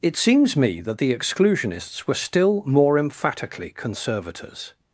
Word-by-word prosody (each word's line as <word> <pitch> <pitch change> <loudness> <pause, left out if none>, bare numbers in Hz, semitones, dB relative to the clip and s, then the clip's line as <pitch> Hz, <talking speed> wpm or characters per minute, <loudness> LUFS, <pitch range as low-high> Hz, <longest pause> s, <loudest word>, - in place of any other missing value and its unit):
It 165 -2 -1
seems 255 - +4
me 115 -11 +1
that 110 +3 -7
the 130 0 +1
exclusionists 115 - -1
were - - +1
still 200 +3 +1
more 145 +2 +4
emphatically 145 -2 -4
conservators. - - -8
145 Hz, 135 wpm, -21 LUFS, 120-190 Hz, -, seems